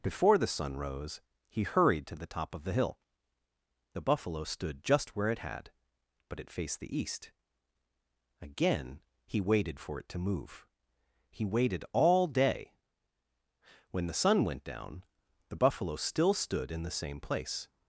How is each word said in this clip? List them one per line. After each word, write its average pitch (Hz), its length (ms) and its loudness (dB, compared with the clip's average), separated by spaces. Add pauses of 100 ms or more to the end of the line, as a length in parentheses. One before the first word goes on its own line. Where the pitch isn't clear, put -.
Before 185 380 4
the 123 80 2
sun 69 300 -4
rose, 71 440 -6 (260)
he - 160 -2
hurried 95 440 4
to - 80 -10
the 78 100 -8
top 82 300 -6
of 78 80 -10
the 90 100 -2
hill. 110 240 0 (960)
The 90 80 -6
buffalo 80 420 0
stood 76 400 -6
just - 320 2
where 107 140 2
it 113 100 -2
had, - 320 -8 (560)
but - 120 -8
it 71 100 -10
faced - 300 -6
the - 180 -6
east. - 340 -6 (1080)
Again 73 600 -2 (260)
he 104 140 0
waited 92 380 2
for 73 200 -6
it - 100 -14
to - 80 -6
move. 87 500 -4 (600)
He - 160 -4
waited 101 480 0
all 175 340 6
day. 127 460 0 (1160)
When 87 160 -2
the 82 120 -2
sun 196 240 6
went 73 200 -2
down, 58 400 -10 (460)
the - 60 -8
buffalo 87 420 2
still 175 380 0
stood 73 380 -2
in 82 120 -4
the 82 80 -4
same 71 280 -6
place. - 500 -6 (200)